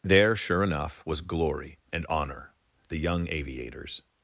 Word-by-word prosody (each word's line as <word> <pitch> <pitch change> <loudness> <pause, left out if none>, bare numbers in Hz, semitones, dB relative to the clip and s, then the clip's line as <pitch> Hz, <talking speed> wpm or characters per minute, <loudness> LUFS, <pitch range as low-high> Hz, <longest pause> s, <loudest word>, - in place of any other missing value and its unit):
There, 100 +3 +8
sure 100 -2 +3
enough, 75 -7 -1
was 80 -1 -1
glory 85 -2 -2 0.2
and 85 -1 -2
honor 75 -3 -3 0.3
the - - -6
young 85 +1 0
aviators. 70 -6 -6
85 Hz, 140 wpm, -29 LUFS, 75-90 Hz, 0.3 s, There